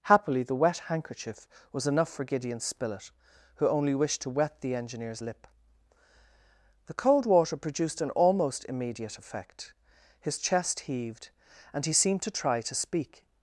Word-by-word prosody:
Happily 185 -12 +6
the 130 +2 -3
wet 170 +5 +4
handkerchief 155 -9 -6 0.2
was 140 +1 -3
enough 160 +3 +3
for 140 - -6
Gideon 125 -3 -4
Spilett, 115 - -5 0.4
who - - +2
only 145 -2 +2
wished 145 +2 +1
to 135 - -5
wet 150 +3 -1
the 130 -2 -2
engineer's 115 -1 -7
lip. 115 -1 -10 1.4
The - - -12
cold 275 +1 +5
water 170 -6 +5
produced 160 +2 -3
an 155 - -1
almost 175 -7 +3
immediate 120 -4 -6
effect. - - -12 0.5
His 145 -1 -3
chest 180 +3 +1
heaved 120 -5 -7 0.4
and 145 0 -2
he 160 - -1
seemed 195 +3 +5
to 220 - -2
try 120 - 0
to 110 - -6
speak. 165 -7 -3
145 Hz, 155 wpm, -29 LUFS, 125-165 Hz, 1.4 s, Happily